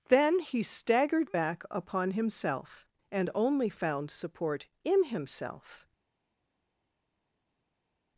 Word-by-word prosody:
Then 295 +8 +7
he 265 -9 -2
staggered 280 +8 +2
back 165 -1 -1
upon 185 -1 -2
himself, 220 0 -2 0.2
and 190 -3 0
only 245 +2 +2
found 150 -6 -3
support 160 -4 -5 0.2
in 380 +4 +5
himself. 195 - -7
210 Hz, 90 wpm, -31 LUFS, 175-275 Hz, 0.2 s, Then